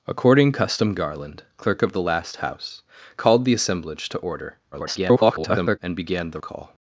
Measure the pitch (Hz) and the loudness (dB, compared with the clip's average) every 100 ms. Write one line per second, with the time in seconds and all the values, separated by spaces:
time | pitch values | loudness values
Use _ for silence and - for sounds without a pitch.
0 | - - 123 135 143 139 104 - 107 90 | -8 2 6 6 6 2 -2 0 0 0
1 | 78 76 73 - _ _ 110 98 101 95 | -4 -6 -12 -14 _ _ -2 0 0 0
2 | 87 82 85 - 69 - - - _ - | 0 -2 -4 -8 -8 -8 -14 -16 _ -20
3 | - - 113 120 127 117 - 90 80 76 | -18 0 4 6 4 0 0 -2 -4 -10
4 | - - 90 76 67 - _ 69 82 - | -8 -6 -6 -8 -12 -14 _ -10 -8 -2
5 | 92 123 110 - 80 98 87 101 87 87 | 2 4 4 2 -2 0 0 -2 -4 -6
6 | 85 90 82 78 - - 76 _ _ | -4 -4 -4 -10 -12 -14 -16 _ _